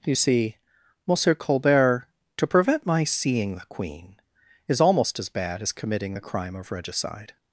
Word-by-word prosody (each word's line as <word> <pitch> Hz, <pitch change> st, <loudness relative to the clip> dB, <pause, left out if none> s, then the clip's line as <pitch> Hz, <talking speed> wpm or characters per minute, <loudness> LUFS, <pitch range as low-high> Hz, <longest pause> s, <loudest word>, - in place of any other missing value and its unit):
You 140 Hz, -, 0 dB
see, 120 Hz, -4 st, +2 dB, 0.5 s
Monsieur 175 Hz, -2 st, +4 dB
Colbert, 135 Hz, -4 st, +3 dB, 0.3 s
to -, -, 0 dB
prevent 200 Hz, +8 st, +2 dB
my 165 Hz, -1 st, +2 dB
seeing 120 Hz, -10 st, +2 dB
the 95 Hz, -, -16 dB
queen 90 Hz, +1 st, -11 dB, 0.5 s
is -, -, +3 dB
almost -, -, +4 dB
as -, -, -5 dB
bad 90 Hz, +1 st, -6 dB
as 105 Hz, -, 0 dB
committing 100 Hz, -3 st, -6 dB
the 100 Hz, -, -9 dB
crime 90 Hz, -1 st, -8 dB
of 95 Hz, 0 st, -14 dB
regicide." 90 Hz, -3 st, -6 dB
115 Hz, 160 wpm, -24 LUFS, 95-145 Hz, 0.5 s, Monsieur